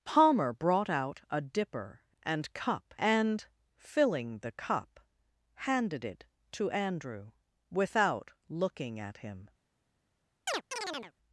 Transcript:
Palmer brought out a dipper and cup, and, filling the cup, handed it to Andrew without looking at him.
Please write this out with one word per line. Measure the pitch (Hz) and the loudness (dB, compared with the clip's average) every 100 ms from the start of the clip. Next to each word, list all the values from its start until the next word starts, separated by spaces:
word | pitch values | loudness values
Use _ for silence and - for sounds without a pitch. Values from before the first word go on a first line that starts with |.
Palmer | - 302 311 254 131 | 4 6 8 6 2
brought | 120 170 185 208 | 0 2 2 2
out | 151 131 - _ | -2 -2 -8 _
a | 147 | -4
dipper | 139 208 208 123 98 - _ _ | -2 -4 -2 -6 -8 -14 _ _
and | - 156 151 | -4 -2 -4
cup, | - - 214 _ - | -4 -2 -2 _ 0
and, | 214 220 220 214 - _ _ _ | 2 4 2 0 -6 _ _ _
filling | - - 277 151 117 110 | -4 4 4 4 -4 -6
the | 117 | -8
cup, | - - 170 - - _ _ _ _ _ | -8 -2 -2 -2 -20 _ _ _ _ _
handed | - - 262 226 147 | -8 -2 0 0 -4
it | 110 87 - _ _ | -8 -8 -20 _ _
to | - 202 | -6 -2
Andrew | 202 196 175 135 107 104 _ _ _ _ | 0 -2 -4 -8 -12 -14 _ _ _ _
without | 175 196 226 196 120 - _ _ | -2 2 4 2 2 -6 _ _
looking | 160 185 - 127 110 | -2 -2 -2 -8 -8
at | 101 - | -10 -10
him. | 107 95 98 _ _ _ _ _ _ _ _ _ - 440 - 494 349 294 180 _ _ | -12 -12 -16 _ _ _ _ _ _ _ _ _ -6 -6 -6 -8 -6 -8 -10 _ _